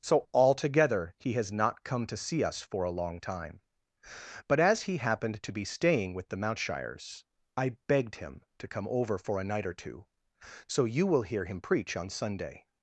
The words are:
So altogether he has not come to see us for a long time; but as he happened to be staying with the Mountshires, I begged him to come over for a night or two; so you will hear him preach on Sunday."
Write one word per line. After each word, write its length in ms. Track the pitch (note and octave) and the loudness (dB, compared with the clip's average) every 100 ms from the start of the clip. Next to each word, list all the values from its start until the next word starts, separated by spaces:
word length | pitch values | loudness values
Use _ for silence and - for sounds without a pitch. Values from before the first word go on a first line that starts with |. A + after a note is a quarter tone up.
So 240 | - D3+ - | 4 2 4
altogether 800 | B2+ C3 C3+ D3+ C#3+ D3+ G#2 F2 - | 6 6 6 2 4 4 2 -2 -4
he 140 | C3+ | -2
has 180 | A#2 G2+ | 0 -2
not 320 | G#2 A2 - | 2 2 0
come 240 | - B2+ A2+ | -4 -4 -2
to 100 | G#2+ | -6
see 260 | - E3 | -4 0
us 160 | F#2 - | 0 -2
for 240 | - G2+ | -6 -2
a 60 | F2+ | -2
long 300 | F2 F2 E2+ | -2 -4 -6
time; 420 | - F#2 D#2+ - _ _ _ _ - - - - - | -6 -6 -8 -12 _ _ _ _ -18 -16 -16 -16 2
but 120 | C#3+ | 6
as 240 | F3 A3 | 6 4
he 140 | - F3+ | 0 -2
happened 460 | A#2 A2+ A2+ G#2+ | 0 0 0 -4
to 80 | - | -6
be 120 | G2 | -6
staying 520 | G2+ - E3+ C#3+ F#2 | -6 2 4 4 0
with 140 | F#2 - | -4 -6
the 80 | F#2+ | -4
Mountshires, 880 | G#2+ A2+ - C#2+ A#1+ B1+ - - _ _ _ | -2 -2 -4 -4 -6 -10 -14 -16 _ _ _
I 220 | - C3 A#2 | -2 -2 -4
begged 300 | - C#3+ A#2+ | 2 2 2
him 260 | - D2 C2+ _ _ | -8 -12 -14 _ _
to 100 | - | -8
come 200 | A2 G2+ | -6 -2
over 300 | B2 A2+ G2 | 0 0 -2
for 200 | - G2 | 0 -2
a 40 | |
night 240 | G2 G#2+ F#2+ | 0 -2 -4
or 80 | |
two; 320 | F2 - B1 - _ _ _ - - | -6 -10 -12 -16 _ _ _ -20 -20
so 200 | - - | -2 2
you 200 | A#2+ B2 | 2 2
will 160 | G3 D3+ | 4 4
hear 240 | G#2+ G#2 | 2 -4
him 160 | F2+ F#2 | -2 -6
preach 380 | - F2+ E2+ - | 0 0 0 -6
on 120 | F2+ | -6
Sunday." 560 | - A2 G2 D#2+ - _ _ | -4 -4 -4 -8 -10 _ _